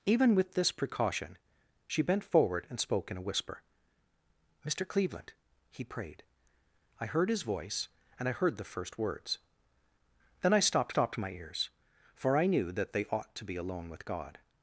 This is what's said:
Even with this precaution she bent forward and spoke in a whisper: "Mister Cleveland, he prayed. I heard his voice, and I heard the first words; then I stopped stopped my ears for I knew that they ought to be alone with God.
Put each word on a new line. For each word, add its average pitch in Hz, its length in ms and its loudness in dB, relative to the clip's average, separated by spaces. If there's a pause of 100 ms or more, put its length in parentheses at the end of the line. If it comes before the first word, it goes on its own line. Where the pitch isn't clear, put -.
Even 233 280 6
with 185 200 4
this 180 180 2
precaution 92 680 -2 (500)
she - 140 0
bent 185 220 2
forward 92 460 4
and 127 100 -8
spoke - 320 -2
in 92 60 -4
a 92 100 -6
whisper: - 340 -4 (1000)
"Mister - 200 -4
Cleveland, 185 500 -2 (360)
he - 140 -10
prayed. 90 400 -8 (760)
I 120 60 -4
heard 165 240 2
his 214 140 0
voice, 98 440 -4 (300)
and - 100 -2
I 127 40 2
heard 123 260 0
the 98 60 -8
first - 340 -8
words; - 400 -4 (1040)
then 185 120 4
I 202 140 4
stopped - 280 0
stopped - 300 0
my 98 140 -4
ears 85 360 -8 (460)
for 135 240 2
I 170 80 4
knew 117 260 2
that 95 220 -4
they 104 120 0
ought - 300 -4
to - 80 -10
be 92 120 -6
alone 87 340 -6
with 82 160 -14
God. 82 320 -8 (240)